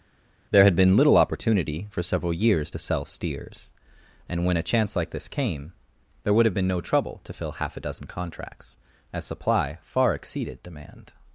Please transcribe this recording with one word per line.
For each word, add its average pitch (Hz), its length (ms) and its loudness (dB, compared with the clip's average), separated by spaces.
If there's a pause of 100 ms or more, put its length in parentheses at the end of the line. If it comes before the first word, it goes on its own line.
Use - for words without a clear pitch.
(500)
There 101 140 8
had 95 100 6
been 92 220 6
little 127 220 6
opportunity 85 720 0
for 90 100 -4
several 87 320 0
years 85 380 2
to - 100 -8
sell 73 260 -2
steers, - 680 -8 (560)
and 87 180 -2
when 90 100 2
a 82 60 0
chance 110 320 -2
like 85 160 -2
this - 180 -8
came, 85 440 -6 (500)
there 104 100 0
would 113 140 4
have 98 80 0
been 92 140 0
no 92 120 0
trouble 92 440 -4
to - 100 -12
fill 78 180 -6
half 73 240 -6
a - 40 -8
dozen 71 260 -8
contracts, - 720 -10 (340)
as - 140 -6
supply 85 560 -2
far 127 320 0
exceeded 76 480 -8
demand. - 520 -14 (200)